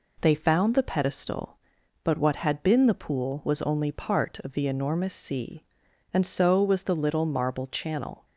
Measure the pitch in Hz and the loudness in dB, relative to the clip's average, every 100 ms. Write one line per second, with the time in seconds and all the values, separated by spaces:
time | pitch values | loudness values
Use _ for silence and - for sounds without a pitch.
0 | _ - 165 151 - 175 208 247 262 - | _ 0 2 2 2 2 4 2 0 -2
1 | 135 - - - - - _ _ _ _ | -2 -2 -6 -6 -8 -14 _ _ _ _
2 | - 151 147 143 160 147 185 247 262 - | -2 2 0 0 -2 0 2 4 4 2
3 | - 135 127 143 - 151 - 151 147 - | -2 -2 -2 -4 -2 -2 0 0 -2 -4
4 | - 185 113 - 139 147 139 135 139 165 | -2 0 0 -6 -6 -2 -2 -2 -2 -2
5 | 185 - - 131 117 - _ _ _ _ | -2 -6 -6 -6 -6 -12 _ _ _ _
6 | _ 185 185 - 180 190 202 190 - 165 | _ 0 0 2 4 4 2 0 0 0
7 | 147 156 160 135 127 127 131 - 165 156 | 0 0 -2 0 -2 -4 -6 -6 -4 -4
8 | - - _ | -6 -12 _